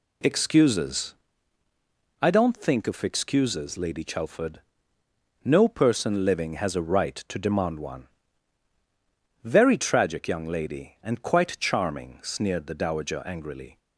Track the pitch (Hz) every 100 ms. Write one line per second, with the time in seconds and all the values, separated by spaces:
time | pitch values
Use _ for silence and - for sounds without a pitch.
0 | _ _ 139 - - 156 156 98 69 65
1 | - _ _ _ _ _ _ _ _ _
2 | _ _ 160 202 247 - - 123 107 -
3 | 98 - - 139 127 92 73 - 87 80
4 | 78 - 80 - 80 73 _ _ _ _
5 | _ _ _ _ 123 165 226 - 131 110
6 | 113 101 95 87 80 78 101 90 82 95
7 | 78 - - - 101 104 90 78 71 65
8 | 65 _ _ _ _ _ _ _ _ _
9 | _ _ _ _ 113 156 262 185 - 131
10 | 92 78 - 85 80 85 78 69 67 _
11 | 101 117 - 170 175 - - 117 87 71
12 | 64 62 - - 104 87 76 78 87 80
13 | 76 76 85 87 76 67 65 _ _